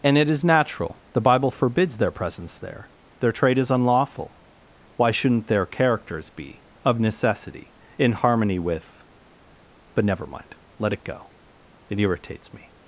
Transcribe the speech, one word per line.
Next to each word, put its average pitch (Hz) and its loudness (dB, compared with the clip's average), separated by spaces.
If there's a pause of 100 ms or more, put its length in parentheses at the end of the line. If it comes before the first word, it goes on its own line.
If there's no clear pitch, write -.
And 143 4
it 147 4
is 151 0
natural; 156 0 (120)
the 120 2
Bible 127 2
forbids 135 0
their 101 0
presence 85 -8
there, - -14 (280)
their 120 2
trade 127 2
is 127 0
unlawful, 127 0 (520)
why 117 4
shouldn't 117 0
their 101 2
characters 107 -2
be - -16 (220)
of 120 2
necessity 110 -2 (240)
in 127 2
harmony 110 2
with 82 -6 (960)
but 107 0
never 95 -2
mind, - -16 (220)
let 107 -2
it - -10
go, - -14 (580)
it 101 -4
irritates - -4
me. - -20 (140)